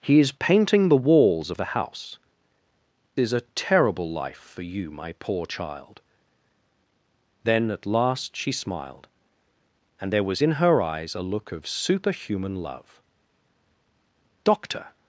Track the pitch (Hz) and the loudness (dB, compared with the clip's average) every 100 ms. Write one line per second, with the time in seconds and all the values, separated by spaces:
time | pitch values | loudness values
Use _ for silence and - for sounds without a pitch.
0 | - 147 135 - - 196 208 208 190 139 | 6 6 6 0 4 4 6 4 6 4
1 | 127 160 113 82 80 90 90 117 80 - | 6 6 6 4 -4 -6 -4 -4 -6 -10
2 | - - _ _ _ _ _ _ _ _ | -16 -18 _ _ _ _ _ _ _ _
3 | _ - 117 120 - - - 190 123 87 | _ -2 0 -2 -4 -10 2 4 4 0
4 | 85 80 69 - - - 87 95 85 73 | -6 -6 -8 -10 -18 -12 -8 -6 -8 -10
5 | 85 85 - 95 82 - 82 71 67 - | -12 -10 -6 -6 -6 -8 -10 -10 -16 -20
6 | _ _ _ _ _ _ _ _ _ _ | _ _ _ _ _ _ _ _ _ _
7 | _ _ _ _ 113 113 113 98 101 113 | _ _ _ _ 0 0 0 -4 -2 0
8 | 127 127 - - - 127 - 87 69 64 | 0 -2 -8 -8 -6 -6 -6 -8 -10 -16
9 | - _ _ _ _ _ _ _ _ _ | -20 _ _ _ _ _ _ _ _ _
10 | 98 104 98 92 151 147 175 147 82 80 | -2 0 0 0 0 2 2 2 0 -4
11 | 82 90 92 107 - 82 - - - 190 | -8 -8 -6 -6 -8 -12 -10 -8 -2 -2
12 | 202 - - 101 95 95 80 64 _ _ | -2 -6 -6 -6 -4 -8 -8 -12 _ _
13 | _ _ _ _ _ _ _ _ _ _ | _ _ _ _ _ _ _ _ _ _
14 | _ _ _ _ - 214 - - - _ | _ _ _ _ 0 0 -2 -12 -12 _